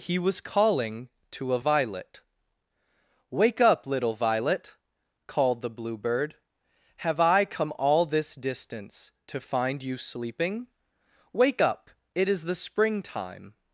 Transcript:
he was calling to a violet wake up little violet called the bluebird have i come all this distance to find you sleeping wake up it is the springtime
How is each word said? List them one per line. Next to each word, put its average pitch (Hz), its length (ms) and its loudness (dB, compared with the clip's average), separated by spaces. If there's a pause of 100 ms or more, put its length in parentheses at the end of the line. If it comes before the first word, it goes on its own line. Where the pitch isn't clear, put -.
he 175 160 -4
was 185 240 0
calling 127 680 0 (200)
to 127 240 -4
a 127 60 0
violet 123 640 -2 (1080)
wake 208 300 2
up 233 260 6
little 123 300 0
violet 117 640 0 (500)
called 127 340 2
the 120 80 -6
bluebird 117 680 -4 (600)
have 160 220 -2
i 175 240 6
come 156 340 -4
all 151 280 4
this 156 280 0
distance 123 760 -8 (140)
to 135 160 -8
find 131 400 -2
you 131 160 -6
sleeping 170 680 -4 (680)
wake 240 300 4
up 131 300 0 (220)
it 185 140 0
is 190 160 0
the 175 120 -2
springtime 104 1000 -4 (180)